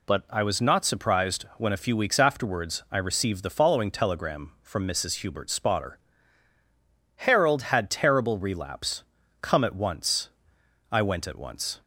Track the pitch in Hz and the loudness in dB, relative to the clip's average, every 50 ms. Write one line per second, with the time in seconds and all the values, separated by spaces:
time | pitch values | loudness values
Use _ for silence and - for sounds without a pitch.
0 | _ - 101 98 - _ 117 110 104 104 98 - 120 131 170 196 - - - 104 | _ 2 0 0 0 _ -2 0 0 0 0 0 2 2 2 2 0 -2 -4 -2
1 | - 113 98 92 92 95 92 - - - - - 110 107 101 - - 123 120 107 | 0 2 2 2 2 0 -2 -6 -8 -14 -8 -2 -2 -2 -2 0 -2 -2 0 0
2 | 107 95 - - 135 135 - - 127 104 90 85 85 82 - - - _ - 98 | 0 0 4 4 4 4 4 0 -4 -4 -4 -4 -4 -6 -8 -10 -10 _ -2 -2
3 | 92 92 - - - 117 104 92 92 92 - - 151 170 170 123 107 101 - - | -2 0 -2 -2 0 -2 -2 -2 -4 -6 2 4 4 4 4 2 0 -2 0 0
4 | 117 98 90 82 85 78 76 73 71 69 - _ _ - - 107 95 92 87 - | 0 0 0 -2 -4 -8 -8 -8 -12 -14 -18 _ _ -6 -4 -2 -2 -2 -2 -4
5 | - 87 - - - 98 71 76 69 - - - - 113 95 80 65 64 - _ | -4 -4 -6 -6 -6 -8 -8 -8 -8 -8 -8 -2 0 0 0 0 -2 -8 -14 _
6 | _ _ _ _ _ _ _ _ _ _ _ _ _ _ _ _ _ _ _ _ | _ _ _ _ _ _ _ _ _ _ _ _ _ _ _ _ _ _ _ _
7 | _ _ _ - - 262 254 214 175 156 151 139 120 - - 120 107 - - - | _ _ _ -4 2 4 4 6 6 4 2 2 0 0 0 0 2 0 -2 2
8 | - 151 139 135 117 117 110 98 95 98 95 85 73 69 67 - - - - - | 4 4 4 4 2 2 -2 0 -2 -2 -2 -4 -6 -8 -10 -8 -6 -6 -6 -8
9 | _ _ _ _ _ _ _ _ - - - 156 123 104 - 95 104 95 82 73 | _ _ _ _ _ _ _ _ 0 2 2 4 4 2 0 -2 -2 -2 -2 -2
10 | - - - - - - _ _ _ _ _ _ _ _ _ _ _ _ 117 113 | -2 -2 -2 -2 -2 -8 _ _ _ _ _ _ _ _ _ _ _ _ 0 2
11 | 107 98 95 85 - - 67 - 67 64 - - - - - - _ | 2 2 0 -2 -4 -8 -10 -10 -12 -12 -8 -6 -6 -8 -8 -8 _